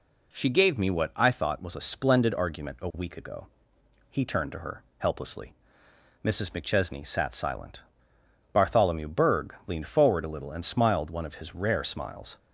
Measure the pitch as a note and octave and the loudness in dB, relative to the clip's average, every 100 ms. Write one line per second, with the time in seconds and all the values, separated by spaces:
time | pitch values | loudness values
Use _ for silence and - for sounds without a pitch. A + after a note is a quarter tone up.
0 | _ _ _ - C3+ C3+ F#3+ B2+ F#2+ F2 | _ _ _ -2 2 6 4 4 0 2
1 | D#2 - B2 - D2+ D2+ F2+ - - - | -2 2 2 2 -2 -2 -6 -2 -2 0
2 | C3 B2+ A#2 G2+ F2+ D#2+ D2 C#2 F#2 D#2+ | 4 4 4 2 -2 -4 -8 -6 -8 -6
3 | F2 - - G1+ - _ _ _ _ _ | -6 -8 -12 -12 -14 _ _ _ _ _
4 | _ - B2+ F#2 C#2 E2 E2+ - _ _ | _ -4 -2 -2 -4 -8 -10 -12 _ _
5 | F2+ - - - - _ _ _ _ _ | -2 -2 -6 -8 -12 _ _ _ _ _
6 | _ _ G#2+ G2 G2+ E2+ - G2+ F2+ C#2 | _ _ 0 0 0 -4 0 0 0 -4
7 | C#2+ - C#2+ - D2 A1 G1+ - _ _ | -4 -2 -2 -2 -4 -6 -10 -18 _ _
8 | _ _ _ _ _ G#2 F#2+ A#2 F#2 D#2+ | _ _ _ _ _ 2 4 4 4 2
9 | D2+ F#2 D#3+ F2 - - - E2+ D2+ D3+ | -4 0 2 2 -2 -14 -8 -6 -2 4
10 | C#3+ F2 D#2 D2+ C#2+ E2 - - A#2 F2+ | 4 4 -2 -8 -8 -4 -2 2 4 2
11 | D2+ E2 D#2+ - D#2+ F2 G#2 F#2 - - | -2 -6 -8 -10 -12 -4 0 0 -2 -6
12 | - - - - _ | -8 -10 -14 -14 _